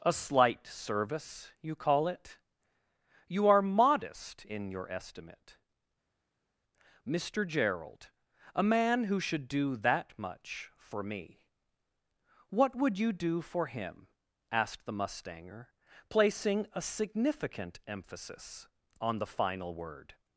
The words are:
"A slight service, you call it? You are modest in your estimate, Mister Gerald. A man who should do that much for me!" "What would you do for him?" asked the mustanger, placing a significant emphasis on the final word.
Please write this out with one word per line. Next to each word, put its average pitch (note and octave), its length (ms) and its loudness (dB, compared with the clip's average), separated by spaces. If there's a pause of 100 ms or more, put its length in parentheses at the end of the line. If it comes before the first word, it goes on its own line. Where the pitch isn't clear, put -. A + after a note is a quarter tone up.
"A F3 100 4
slight B2+ 520 4
service, - 840 -4 (100)
you D#3 140 -6
call D3 320 4
it? - 320 -10 (880)
You G3+ 200 4
are G3+ 140 10
modest A3 840 2
in G#2 260 -4
your F#2 200 -6
estimate, - 680 -12 (1500)
Mister E3+ 400 -2
Gerald. G#2 640 -2 (440)
A - 80 2
man A3+ 420 4
who G3 160 0
should D3 280 -4
do C#3+ 300 0
that B2 400 0
much - 580 -10
for - 260 -8
me!" F#2+ 460 -10 (1000)
"What A#3+ 260 4
would A#3+ 220 0
you A3+ 160 0
do E3+ 260 -2
for E3 280 -4
him?" E2+ 400 -8 (440)
asked A2+ 320 0
the A#2 80 -6
mustanger, F#2+ 760 -8 (420)
placing G#3 640 2
a F3+ 80 -4
significant G#3+ 1040 -4
emphasis - 800 -12 (320)
on A2+ 200 -2
the G#2 120 -4
final F#2 420 -2
word. D#2 420 -12 (200)